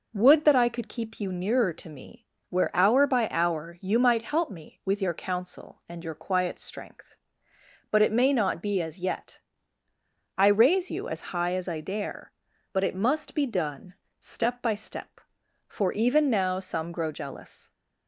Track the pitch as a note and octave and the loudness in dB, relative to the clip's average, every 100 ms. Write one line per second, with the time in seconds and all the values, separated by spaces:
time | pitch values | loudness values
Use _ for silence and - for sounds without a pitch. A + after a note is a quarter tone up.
0 | _ G3+ A#3+ D4+ D4+ C4+ A#3+ B3 - - | _ 4 6 8 6 4 2 -2 -6 -6
1 | A3 - G3 F3+ F#3 B3+ G3 D#3+ E3 C#3+ | -6 -4 -4 -2 0 2 0 -2 -8 -12
2 | G2+ - _ _ _ F3+ F3+ F3 G3 B3+ | -12 -16 _ _ _ 0 0 2 4 4
3 | C#4 B3 A3+ D#3+ F3 D#3+ E3 E3+ F#3 A3+ | 2 2 0 0 0 -2 -8 -10 0 2
4 | B3 A#3 - D#4 E4 E3+ D3+ _ - G3+ | 4 2 0 -2 -2 -6 -12 _ -2 0
5 | F#3+ E3 - F3+ F3+ - - - - F3 | 0 -2 -4 -4 -4 -8 -12 -18 -12 -8
6 | E3 D3+ - F#3 F3+ - - - G2 - | -8 -8 -2 0 0 -4 -6 -8 -12 -16
7 | - _ _ _ _ _ - _ _ G#3 | -20 _ _ _ _ _ -20 _ _ 2
8 | G#3+ A3+ C4 C4+ G3 F3 G3+ G3 D#3+ E3+ | 4 4 2 2 0 -2 -2 -2 -2 -4
9 | F3+ D3+ - - _ _ _ _ _ _ | -4 -4 -8 -20 _ _ _ _ _ _
10 | _ _ _ - G3+ G3+ B3+ F#4 - D#3+ | _ _ _ 2 4 6 6 4 0 -4
11 | - E3 - F3 F3 F#3 F3+ D#3+ D#3 G#3 | -2 -6 -4 -2 -2 -2 -4 -6 -4 -4
12 | E3+ - - _ _ _ _ - F3+ F3+ | -4 -8 -16 _ _ _ _ 0 0 2
13 | A3 D4+ - - C4+ F#3+ D3+ C#3 E3+ - | 0 0 -2 -2 0 0 -2 -6 -16 -20
14 | _ _ - - - - A#3 G#3 - - | _ _ -8 -2 -2 0 -4 -2 -4 -8
15 | - - _ _ _ _ _ - F#3+ - | -10 -20 _ _ _ _ _ -2 0 2
16 | A#3+ C#4+ D4 G#3+ F#3 F#3 - E3 E3+ E3+ | 2 4 2 2 0 -2 -2 -2 -4 -2
17 | D#3+ D3+ C#3+ - - - - _ _ _ | -4 -4 -8 -8 -8 -8 -8 _ _ _